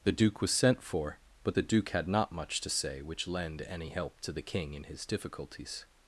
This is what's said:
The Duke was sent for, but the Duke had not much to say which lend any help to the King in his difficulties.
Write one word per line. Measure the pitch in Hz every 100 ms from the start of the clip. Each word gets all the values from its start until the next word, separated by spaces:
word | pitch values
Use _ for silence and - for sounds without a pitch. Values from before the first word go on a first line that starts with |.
The | 101
Duke | 85 107 -
was | 95
sent | - 127 131
for, | - 87 73 - - -
but | -
the | 98
Duke | - 110 101
had | 87 82
not | 104 98
much | 85 78 -
to | -
say | - 73 69
which | 76 82 90
lend | 90 85 78
any | - 87 80
help | 95 78 -
to | -
the | 78
King | - 98 73
in | 73
his | 71 73
difficulties. | - 107 - - - - - - - _